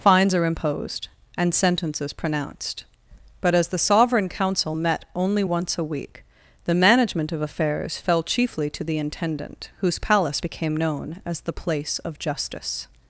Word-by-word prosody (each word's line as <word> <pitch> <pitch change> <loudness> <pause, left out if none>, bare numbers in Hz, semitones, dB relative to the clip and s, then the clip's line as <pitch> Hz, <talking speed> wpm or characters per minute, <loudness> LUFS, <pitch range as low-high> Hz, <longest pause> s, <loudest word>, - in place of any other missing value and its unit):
Fines 190 -1 +7
are 175 -2 +3
imposed 160 -3 -3 0.3
and 175 -1 +2
sentences 165 -6 +1
pronounced; 150 -3 -4 0.5
but 175 - +2
as 175 -1 +4
the 180 - -3
Sovereign 215 +2 +5
Council 190 -4 0
met 160 0 0
only 195 +3 +1
once 175 -2 0
a 170 - -2
week, 150 - -8 0.4
the 170 - +2
management 185 -5 +5
of 155 -2 -3
affairs 150 +1 -2
fell 170 -2 +2
chiefly 160 -7 0
to 165 - -7
the 155 0 -2
Intendant, 150 0 -5
whose 180 -4 +1
palace 190 -9 +2
became 160 -1 -3
known 160 +2 -3
as 170 -2 -4
the 165 - -5
Place 155 -4 -2
of 165 -3 -9
Justice. 150 -3 -4
170 Hz, 155 wpm, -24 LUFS, 155-185 Hz, 0.5 s, Fines